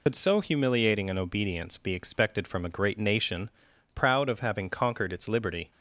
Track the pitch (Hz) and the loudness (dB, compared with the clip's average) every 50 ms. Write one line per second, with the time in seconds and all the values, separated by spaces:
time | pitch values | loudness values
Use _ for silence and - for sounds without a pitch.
0 | _ 147 135 - - 190 202 214 196 - 160 147 135 127 123 120 113 110 107 101 | _ 0 0 2 2 2 2 2 2 0 0 2 2 2 4 4 4 4 4 4
1 | 98 95 92 95 92 87 98 104 104 98 90 85 82 82 - - - 95 92 90 | 0 0 0 -2 -2 -2 -2 -2 -2 0 -2 -4 -4 -6 -8 -6 -4 -4 -4 -4
2 | - - - - 110 107 - 104 98 - - 92 87 85 - - 98 101 - 107 | -4 -6 2 2 0 2 2 -4 -4 -2 -4 -4 -4 -4 -2 0 0 0 0 0
3 | 107 101 104 110 - - 92 87 101 113 _ _ _ _ _ _ _ _ _ - | 0 2 2 2 0 -2 -4 -4 -6 -8 _ _ _ _ _ _ _ _ _ 0
4 | - 131 131 135 143 131 117 - 131 117 104 - 95 92 - - 127 123 113 - | 2 4 4 4 2 0 -2 -2 -2 -2 -2 -2 -4 -4 -2 0 0 0 0 -2
5 | 107 90 90 - - - 110 120 107 92 82 85 82 - _ _ | -2 -4 -4 -6 -4 -2 -2 0 0 -2 -4 -4 -8 -10 _ _